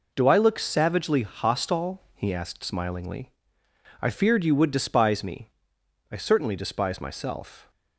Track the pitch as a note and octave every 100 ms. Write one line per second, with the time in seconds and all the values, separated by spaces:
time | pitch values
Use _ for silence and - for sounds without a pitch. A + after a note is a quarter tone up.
0 | _ - C3 F3+ A3 A3 - - E3 F3
1 | D#3+ D3 G#2+ - A2+ B2 - E3 F3+ F#3
2 | _ _ G2+ F2+ E2+ - - F#2 F2+ F2+
3 | F2+ G2+ B2+ _ _ _ _ _ - -
4 | A#2+ - G3+ A#3 E3 C#3+ D#3 C3+ - B2+
5 | A2 G#2+ G2 - - _ _ _ _ _
6 | _ G#2 - G#3+ C3+ F#2+ F#2+ - F#2+ F#2
7 | C#2 - C3 E2+ - - _ _ _